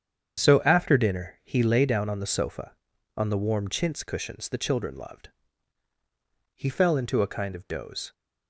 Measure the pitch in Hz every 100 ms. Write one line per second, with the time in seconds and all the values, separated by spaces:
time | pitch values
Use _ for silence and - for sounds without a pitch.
0 | _ _ _ - - 139 139 175 - 135
1 | 107 92 90 - _ 127 113 117 135 110
2 | 104 101 98 - 71 - - _ _ _
3 | _ - 107 101 104 107 98 - 170 147
4 | - - - - - 123 - 123 92 67
5 | - - - _ _ _ _ _ _ _
6 | _ _ _ _ _ _ 135 - 180 147
7 | 120 120 101 - 101 92 - 78 50 -
8 | - _ _ _